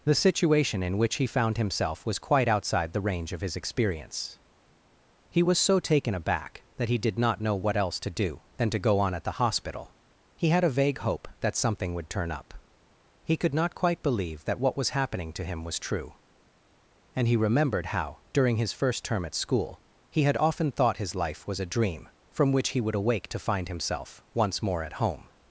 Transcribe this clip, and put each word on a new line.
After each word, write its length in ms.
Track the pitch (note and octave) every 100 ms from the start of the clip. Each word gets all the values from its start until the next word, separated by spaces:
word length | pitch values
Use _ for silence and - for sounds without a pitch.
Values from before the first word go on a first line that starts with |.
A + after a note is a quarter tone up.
The 120 | -
situation 640 | D3 F#3+ - D#3+ D3+ C#3+ G2
in 160 | F2+ G2
which 200 | A2+ -
he 100 | C3
found 300 | C3 A2+ A2
himself 500 | G#2+ - E2+ D#2+ -
was 100 | G#2
quite 300 | - C#3 A#2+
outside 460 | G#2 - F#2 E2
the 140 | G2+ G2+
range 260 | F2+ E2
of 80 | E2+
his 140 | F#2
experience. 840 | F2 - - A2 D#2+ A#1+ - - - _ _ _ _ _ _ _ _ _
He 140 | E3+
was 160 | F3 F3+
so 200 | - F#3+
taken 360 | - D3+ A#2+
aback 480 | F#2 E2 E2 D2 - _ -
that 120 | A#2
he 80 | A#2+
did 220 | A2 G2
not 220 | A#2 G#2
know 140 | G#2+
what 220 | G2+ G#2 G2+
else 220 | F#2 -
to 100 | -
do 320 | E2+ F#2+ C#2 _ -
than 140 | A2+
to 80 | G#2
go 180 | G#2+ G2+
on 160 | G2
at 120 | F2+
the 120 | - -
hospital; 560 | A#2+ - - A2 - _ _ _ _
he 140 | _ E3
had 140 | F3
a 120 | F3
vague 220 | B2+ C#3 C3+
hope 300 | A2+ E2+ - -
that 140 | A2
something 380 | - A#2+ G#2 F2+
would 160 | F2 D#2+
turn 220 | G#2 E2+
up; 240 | D2+ - - _ _ _ _ _ _
he 140 | - D#3+
could 160 | E3
not 220 | C#3+ E3+
quite 260 | - F3 E3+
believe 420 | D3 A#2 E2+ D#2
that 140 | - F2+
what 160 | B2+
was 220 | C#3 B2+ C#3
happening 340 | C3+ G2 D#2+
to 120 | D#2+
him 180 | F2 E2
was 140 | E2 -
true; 380 | - F#2 C2+ - _ _ _ _ _ _ _ _ _
and 120 | - A#2
he 100 | A#2
remembered 560 | G#2+ B2+ D3+ G2+ E2
how 280 | G2 D2 C#2 _
during 240 | C#3+ B2+ A2+
his 160 | A#2+
first 300 | - C3+ -
term 200 | - G#2+
at 120 | E2+
school 480 | - - A#2+ E2 - _ _ _
he 140 | D#3+
had 140 | C#3+ C#3
often 340 | D#3+ - D#3
thought 260 | - A#2+ G#2
his 160 | F#2+
life 320 | F#2 E2 D#2
was 140 | - F2+
a 120 | F2+
dream 380 | A#2 G#2+ D#2+ - _ _
from 200 | - C#3
which 180 | C3+ -
he 120 | C3
would 140 | A2
awake 320 | G#2 G#2 A2 -
to 100 | -
find 300 | - G2 F2
himself 560 | E2+ - D2 - - _
once 300 | A#2 G#2 -
more 180 | G#2 E2+
at 120 | D#2
home. 360 | - A2 C#2+ - _ _